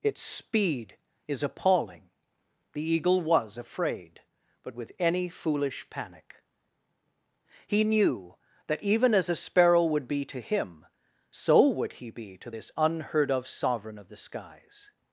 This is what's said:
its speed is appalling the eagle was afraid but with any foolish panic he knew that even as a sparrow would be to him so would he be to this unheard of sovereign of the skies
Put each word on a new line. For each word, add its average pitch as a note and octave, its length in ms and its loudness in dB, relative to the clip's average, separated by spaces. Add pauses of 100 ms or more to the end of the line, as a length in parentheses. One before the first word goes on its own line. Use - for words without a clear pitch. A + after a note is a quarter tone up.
its - 180 0
speed D#3 760 -2 (300)
is C3+ 160 -2
appalling C3+ 640 0 (640)
the D3 80 -6
eagle E3 400 2
was B2 360 0
afraid A#2 640 -6 (420)
but A#2+ 120 -10
with A#2 220 -8
any F3+ 320 0
foolish C#3+ 600 -4
panic F#2 520 -12 (1300)
he G#3 160 2
knew E3+ 520 2 (320)
that D3+ 160 -2
even A3 300 4
as F#3+ 160 2
a F3 60 2
sparrow F3 480 4
would D3+ 240 0
be C#3+ 180 -2
to C3+ 160 -8
him G2+ 440 -4 (440)
so F3+ 380 4
would C3 260 -2
he A#2+ 160 -12
be G#2 280 -12
to A#2 140 -12
this A2+ 280 -10
unheard D#3 540 0
of C3 160 -2
sovereign A2 520 -4
of G2 100 -18
the G#2+ 80 -14
skies - 760 -12 (220)